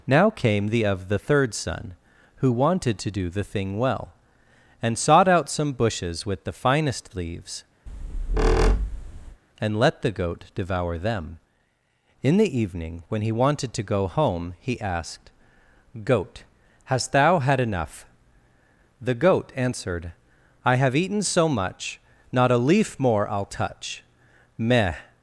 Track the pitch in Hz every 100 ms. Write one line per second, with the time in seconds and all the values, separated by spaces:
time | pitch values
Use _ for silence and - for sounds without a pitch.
0 | - 139 214 - 120 104 104 117 104 95
1 | 92 101 - 143 131 - - 82 98 90
2 | _ _ _ - 131 117 147 185 127 98
3 | 107 98 90 98 95 104 95 98 131 107
4 | - _ _ _ _ _ _ _ 117 113
5 | - 160 190 175 - - 147 127 113 -
6 | 90 85 104 95 - - 127 143 151 -
7 | - 92 85 85 - - _ _ - -
8 | - - - - - - - - - -
9 | - - - - _ _ 107 107 131 -
10 | 135 98 87 87 - - 92 92 87 85
11 | 101 110 80 82 _ _ _ _ _ _
12 | _ _ 131 190 214 131 104 90 80 82
13 | - 110 110 110 135 147 120 - 101 101
14 | 95 - 143 87 87 90 - 120 104 85
15 | 80 - - _ _ _ _ _ _ 113
16 | 104 120 85 - - _ _ _ - 131
17 | - 143 151 180 127 135 117 90 78 -
18 | - _ _ _ _ _ _ _ _ _
19 | 117 117 175 139 - - 127 - - 87
20 | 85 - _ _ _ _ 127 127 135 135
21 | 190 208 180 180 160 123 92 - - -
22 | _ _ _ 127 123 123 127 208 202 -
23 | 131 107 101 101 101 - 98 - - -
24 | _ _ _ _ _ - 113 123 95 78
25 | - _